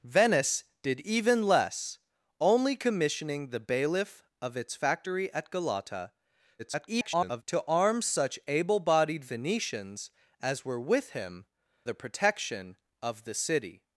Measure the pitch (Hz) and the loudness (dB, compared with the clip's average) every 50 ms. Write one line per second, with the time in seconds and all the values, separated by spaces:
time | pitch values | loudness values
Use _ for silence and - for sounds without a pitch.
0 | - 123 123 180 226 233 190 139 131 - - - - _ _ _ - 139 131 127 | -18 4 6 6 6 8 6 4 4 2 -2 -2 -4 _ _ _ -2 -2 -2 0
1 | 147 196 214 233 208 233 247 233 214 196 185 143 101 - - - - - - _ | -2 0 0 2 4 4 4 4 4 6 6 6 4 2 -4 -8 -10 -10 -12 _
2 | _ _ _ _ _ _ _ _ 156 185 220 247 262 277 277 - - 247 220 180 | _ _ _ _ _ _ _ _ 4 6 6 6 4 2 0 0 0 0 2 2
3 | 156 147 - - 156 151 143 143 143 131 120 113 110 - 127 127 139 151 175 185 | 2 0 0 -4 -6 -6 -6 -6 -6 -6 -8 -8 -2 -2 0 0 2 0 0 0
4 | 202 - - - _ _ _ _ 127 127 120 127 117 - - - - 139 156 - | -2 -4 -8 -20 _ _ _ _ -10 -6 -6 -6 -8 -8 -6 -2 0 0 0 0
5 | - 185 185 185 190 185 - 151 - - - 180 175 143 104 98 - - 104 92 | -4 -6 -4 -4 -4 -4 -4 -8 -8 -4 -6 -4 -2 -2 -2 -4 -4 -6 -8 -8
6 | 90 - _ _ _ _ _ _ _ _ _ - 113 - - 147 - - 220 240 | -8 -10 _ _ _ _ _ _ _ _ _ -16 -10 -6 -6 -8 -6 -2 -4 -4
7 | - - - 170 180 185 123 117 _ - - 165 - - 160 170 190 214 226 240 | -2 0 0 0 0 0 -4 -8 _ -4 -4 -2 0 0 2 2 4 2 2 0
8 | 214 - - 170 139 131 - - _ - 143 151 175 175 208 208 165 170 160 160 | -2 -2 0 0 0 -2 -4 -8 _ -2 -2 0 2 2 0 0 4 4 4 4
9 | 156 151 165 156 135 127 123 113 123 160 214 233 - - - 110 98 98 101 104 | 4 2 0 -6 -6 -8 -8 -4 -2 -2 -2 -2 -2 -4 -6 -8 -8 -10 -12 -14
10 | - - _ _ _ _ _ _ - 131 139 131 - 131 123 120 120 151 233 285 | -14 -16 _ _ _ _ _ _ -4 -4 -4 -4 -4 -6 -6 -6 0 0 0 0
11 | - - - 123 98 90 87 90 104 _ _ _ _ _ _ _ _ 120 107 - | 0 -4 -10 -8 -8 -8 -10 -14 -16 _ _ _ _ _ _ _ _ -8 -8 -8
12 | - 117 - - 202 208 208 - - - 120 98 92 92 92 _ _ _ _ _ | -10 -12 -4 2 2 2 2 0 -8 -8 -8 -8 -10 -14 -18 _ _ _ _ _
13 | - 120 113 110 107 117 104 - - - 160 147 110 90 - - _ _ _ | -6 -6 -6 -6 -10 -8 -6 -6 -2 0 0 0 0 -4 -14 -16 _ _ _